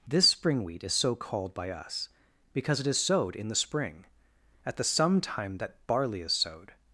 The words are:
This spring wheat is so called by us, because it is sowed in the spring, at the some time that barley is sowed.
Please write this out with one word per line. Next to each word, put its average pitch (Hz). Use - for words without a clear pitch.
This 165
spring 139
wheat 85
is 95
so 123
called 95
by 90
us, -
because 139
it 139
is 135
sowed 127
in 104
the 110
spring, 95
at 127
the 127
some 175
time 98
that -
barley 113
is 82
sowed. 82